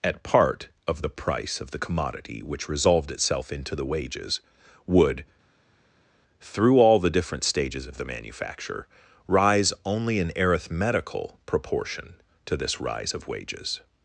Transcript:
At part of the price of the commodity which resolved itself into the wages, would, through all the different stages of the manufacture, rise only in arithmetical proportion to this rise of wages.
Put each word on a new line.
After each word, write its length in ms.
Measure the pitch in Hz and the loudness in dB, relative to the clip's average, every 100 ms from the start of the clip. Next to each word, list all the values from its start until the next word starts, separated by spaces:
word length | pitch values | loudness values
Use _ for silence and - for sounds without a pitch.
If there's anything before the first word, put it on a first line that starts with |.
At 200 | 90 - | -2 -4
part 460 | - 127 71 - - _ - | 2 4 4 0 -12 _ -6
of 160 | 78 | -4
the 80 | 76 | -6
price 500 | - - 62 - - | -4 -4 -4 -6 -10
of 120 | 62 | -8
the 80 | - | -8
commodity 680 | - 82 69 - - 55 | -4 -2 -2 -6 -12 -12
which 260 | 67 71 - | -8 -8 -4
resolved 420 | 73 90 85 69 | 2 6 4 2
itself 400 | 62 - 67 - | -4 -2 -2 -4
into 240 | 71 67 | -8 -6
the 100 | 67 | -6
wages, 560 | 67 78 65 - - - _ _ - - | -4 -4 -4 -10 -6 -8 _ _ -20 -16
would, 400 | - 90 73 64 - _ _ _ _ _ _ _ _ _ _ _ | 4 6 6 2 -12 _ _ _ _ _ _ _ _ _ _ _
through 400 | - - 117 131 | -10 2 6 8
all 180 | 110 110 | 8 8
the 140 | 87 | 4
different 320 | 87 82 65 | 0 -2 -4
stages 420 | - - 67 67 65 | -2 -2 -2 -6 -10
of 120 | 69 | -10
the 80 | 64 | -10
manufacture, 840 | 58 53 - - - - - - _ _ _ - | -10 -12 -10 -10 -10 -10 -10 -12 _ _ _ 0
rise 440 | 95 101 104 95 - | 4 6 4 2 -2
only 340 | 95 107 117 107 | -4 -2 0 0
in 140 | 82 - | 0 0
arithmetical 1040 | 92 82 - 82 107 107 - - 50 _ | 2 2 -2 -2 0 0 -2 -8 -8 _
proportion 720 | - 76 - - - - - - _ _ - | -2 -2 0 -4 -4 -10 -12 -20 _ _ -6
to 100 | 71 | -4
this 240 | 64 - | -4 -4
rise 320 | 62 55 - | -4 -4 -6
of 160 | - - | -8 -8
wages. 540 | 53 50 - - - _ _ | -10 -10 -10 -10 -10 _ _